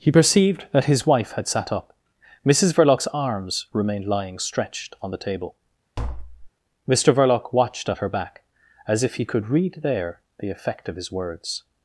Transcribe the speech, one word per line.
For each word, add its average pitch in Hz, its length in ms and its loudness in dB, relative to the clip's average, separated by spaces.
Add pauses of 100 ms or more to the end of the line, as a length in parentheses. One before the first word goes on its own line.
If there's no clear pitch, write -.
He 151 100 4
perceived 185 600 4
that 139 140 2
his 139 200 2
wife 127 280 2
had - 140 -6
sat - 240 -4
up. - 220 -6 (500)
Missus 151 300 4
Verloc's 147 400 6
arms 107 580 -4
remained 104 360 -2
lying 98 320 -4
stretched - 600 -6
on 95 120 -8
the 95 80 -6
table. 92 380 -8 (1300)
Mister 131 280 4
Verloc 127 400 2
watched 123 340 0
at 101 120 -4
her 101 100 -4
back 95 320 -8 (440)
as 110 160 0
if 127 120 -2
he 127 100 -6
could 107 240 -2
read 175 340 0
there 101 380 -4 (200)
the 101 100 -6
effect - 400 -8
of 87 60 -10
his 90 140 -12
words. 90 540 -8 (220)